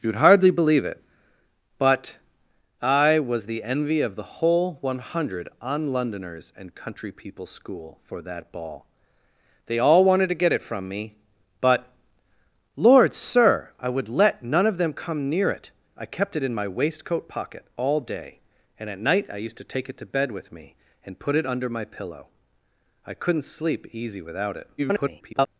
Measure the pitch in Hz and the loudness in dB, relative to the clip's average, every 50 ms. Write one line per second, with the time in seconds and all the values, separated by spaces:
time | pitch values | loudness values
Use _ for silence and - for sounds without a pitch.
0 | - 110 101 107 143 170 202 190 185 185 165 175 165 156 156 139 90 87 82 - | -2 -2 0 6 8 8 8 10 8 6 6 6 4 6 4 4 2 0 -8 -8
1 | _ _ _ _ _ _ _ _ _ _ _ _ _ _ _ _ 135 135 135 131 | _ _ _ _ _ _ _ _ _ _ _ _ _ _ _ _ 4 4 4 4
2 | - - - _ _ _ _ _ _ _ _ _ _ _ _ _ - 127 139 143 | 0 -16 -16 _ _ _ _ _ _ _ _ _ _ _ _ _ 0 2 4 4
3 | 147 156 156 156 143 120 120 117 101 104 113 113 101 113 131 147 151 143 160 156 | 4 4 4 2 2 0 -2 -4 -2 -4 -6 -6 -4 -4 -2 -2 0 0 0 0
4 | 135 110 95 107 101 - - - 165 165 170 170 180 185 156 135 - 131 127 127 | 0 -2 -2 -8 -12 -12 -6 0 2 2 2 2 0 -2 -4 -4 -4 -4 -4 -4
5 | 123 - - 170 156 113 92 90 82 - _ _ - 127 143 151 156 143 127 127 | -8 -6 -4 -4 -4 -2 -4 -6 -8 -10 _ _ -6 -6 -4 -2 -2 -2 0 0
6 | 123 120 104 98 92 87 82 82 - - _ - 98 90 _ - - 117 104 - | -2 -2 -4 -6 -8 -8 -10 -12 -14 -16 _ -16 -18 -16 _ -12 -12 -12 -10 -8
7 | - 104 92 - - 101 92 - 92 - - - _ - 98 87 80 80 - _ | -10 -10 -12 -12 -16 -14 -12 -12 -14 -12 -14 -16 _ -10 -10 -10 -12 -14 -18 _
8 | _ _ 98 87 78 90 90 85 82 _ - 87 82 80 76 67 _ _ _ _ | _ _ -12 -10 -8 -10 -10 -10 -12 _ -12 -10 -10 -10 -10 -14 _ _ _ _
9 | _ _ _ _ _ _ _ _ _ _ _ _ _ - 117 117 120 143 160 180 | _ _ _ _ _ _ _ _ _ _ _ _ _ -4 -2 2 4 6 6 6
10 | 190 190 185 190 190 175 175 151 175 170 139 110 - - 117 101 95 95 98 104 | 6 6 4 2 2 -2 0 0 2 2 2 0 -4 -6 -6 -6 -6 -6 -6 -8
11 | 107 110 _ _ _ _ _ _ _ _ _ _ - 127 127 123 - _ _ _ | -8 -10 _ _ _ _ _ _ _ _ _ _ 4 4 4 4 0 _ _ _
12 | _ _ _ _ _ _ _ _ _ _ _ _ _ _ _ - 165 226 269 262 | _ _ _ _ _ _ _ _ _ _ _ _ _ _ _ 4 6 8 8 8
13 | 202 139 - - - - - 247 233 190 110 78 71 - _ _ 123 127 123 135 | 8 4 0 -6 -10 0 2 6 6 6 4 2 -4 -12 _ _ -6 -2 -2 -2
14 | 110 104 117 160 202 202 - - 120 120 139 170 196 220 196 165 175 160 147 - | -4 -2 2 4 4 4 2 -2 -6 0 2 2 2 2 0 0 -2 -2 -2 -6
15 | - - 160 151 139 139 151 185 202 151 98 - - - _ _ _ _ _ - | -8 -6 -4 -2 -2 -2 0 0 0 0 -2 -4 -10 -20 _ _ _ _ _ -14
16 | 113 - - - 196 - - 156 135 127 120 104 101 101 92 110 139 160 156 - | -12 -12 -4 -4 -4 -4 -2 -4 -4 -2 -2 -4 -4 -4 -2 -2 -2 -2 -2 -8
17 | - - 170 160 - - - 113 95 - - - _ _ _ - 123 135 147 156 | -6 -4 -4 -4 -4 -6 -8 -8 -8 -8 -12 -18 _ _ _ -4 -2 -2 -2 -2
18 | 131 - 104 87 76 69 - _ _ _ _ _ _ _ _ _ 107 107 101 92 | -2 -4 -8 -8 -8 -14 -18 _ _ _ _ _ _ _ _ _ -10 -10 -10 -4
19 | 110 131 165 202 - - 104 104 110 110 - - - - - 131 120 - - - | 0 0 0 0 0 -4 -10 -8 -8 -10 -10 -14 -16 -8 -8 -8 -6 -8 -12 -14
20 | 117 101 - 135 143 131 110 95 - - 87 82 76 71 _ _ _ _ _ _ | -14 -6 -2 -2 -2 -2 -4 -10 -10 -12 -16 -18 -18 -18 _ _ _ _ _ _
21 | _ 98 92 _ - 143 143 156 156 131 123 127 127 123 117 113 107 - - - | _ -16 -16 _ -4 0 0 0 0 -2 -4 -4 -4 -4 -4 -6 -8 -8 -10 -10
22 | 101 90 80 69 71 _ _ _ _ _ _ _ _ _ _ _ _ _ _ _ | -10 -10 -10 -12 -16 _ _ _ _ _ _ _ _ _ _ _ _ _ _ _
23 | _ - 98 _ - 180 170 156 131 - - - 156 165 135 - - - - 113 | _ -14 -12 _ -2 0 0 0 -2 -6 -10 -4 -2 -2 -2 -2 -6 -12 -8 -8
24 | 120 113 101 98 80 82 80 92 101 104 87 80 - _ _ - 143 131 202 - | -6 -6 -6 -8 -10 -8 -6 -4 -4 -4 -4 -8 -12 _ _ -4 -2 -2 0 0
25 | 139 139 - - - - - - - _ _ | -2 -4 -6 -10 -18 -6 -2 -2 -2 _ _